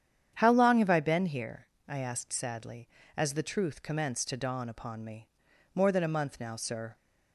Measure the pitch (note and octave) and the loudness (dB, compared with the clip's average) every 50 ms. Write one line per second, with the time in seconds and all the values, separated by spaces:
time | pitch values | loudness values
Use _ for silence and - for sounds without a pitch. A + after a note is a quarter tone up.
0 | _ _ _ _ _ _ _ - A3 A#3 A#3+ B3 B3 A#3+ B3 A#3 A3 F#3 F3+ E3 | _ _ _ _ _ _ _ 4 6 6 8 8 6 6 6 6 6 6 4 4
1 | C#3+ D#3 D#3+ F3 F#3+ F3 C#3+ B2+ A2+ A#2 A#2 - - _ _ _ _ - C#3+ C#3 | 4 2 2 2 0 -2 -4 -6 -6 -8 -10 -14 -18 _ _ _ _ -10 -8 -6
2 | C3 B2 A#2+ - - _ - - - B2 A#2 A2+ A2+ A2+ A#2 A#2+ A#2 _ _ - | -6 -6 -6 -8 -8 _ -8 -6 -6 -6 -6 -8 -10 -12 -14 -16 -18 _ _ -20
3 | - - _ - D#3 C#3+ C#3 D#3 - - - G#3+ G3 D#3 - - - - D#3 D3+ | -20 -10 _ -2 -2 0 0 -4 -4 -2 -2 -2 -2 -2 -4 -8 -8 -4 -2 -2
4 | D#3 C#3 A#2+ - - - C#3 A#2+ C3+ B2+ B2+ B2+ A#2+ A#2 A2+ - - A#2+ A2+ A2 | -2 -2 -2 -4 -4 -6 -4 -4 -4 -4 -4 -4 -6 -8 -10 -10 -10 -10 -10 -8
5 | A2 A2 A2 A2+ A2+ _ _ _ _ _ _ _ _ _ _ F#3 F#3+ G3+ F#3 F#3 | -10 -12 -12 -14 -18 _ _ _ _ _ _ _ _ _ _ 2 2 4 4 2
6 | E3+ D#3+ D#3 D#3 D3 C3+ - - A#2+ A2+ A2+ A2+ - - A#2+ A2+ A2+ A2+ A2+ _ | 0 2 0 0 -2 -2 -6 -8 -10 -8 -8 -8 -6 -6 -6 -6 -6 -10 -14 _
7 | _ _ _ _ _ _ | _ _ _ _ _ _